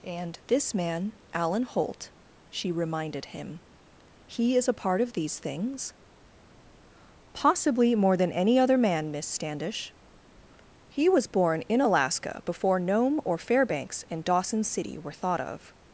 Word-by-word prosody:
"And 175 -1 -8
this 250 +3 +1
man, 175 +2 -3
Alan 170 +7 0
Holt," 255 - -4 0.4
she 185 - -4
reminded 160 -4 -4
him. 160 +3 -12 0.6
"He 240 +1 0
is 250 0 +3
a 250 - +4
part 190 -2 0
of 240 0 -1
these 160 -5 -3
things?" 250 - -5 1.4
"Possibly 280 -6 +4
more 190 -3 +4
than 180 -2 +2
any 205 +10 +4
other 260 0 +6
man, 170 -10 +2
Miss 150 +1 -5
Standish. 155 +4 -5 0.9
He 300 +4 +1
was 365 -8 +5
born 165 -5 +2
in 230 +3 +3
Alaska 275 - +2
before 185 +2 +1
Nome 230 +11 +2
or 175 -2 -1
Fairbanks 250 +7 0
and 165 -1 -7
Dawson 185 +5 +1
City - - -4
were - - -11
thought - - -2
of. - - -10
190 Hz, 145 wpm, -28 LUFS, 170-245 Hz, 1.4 s, other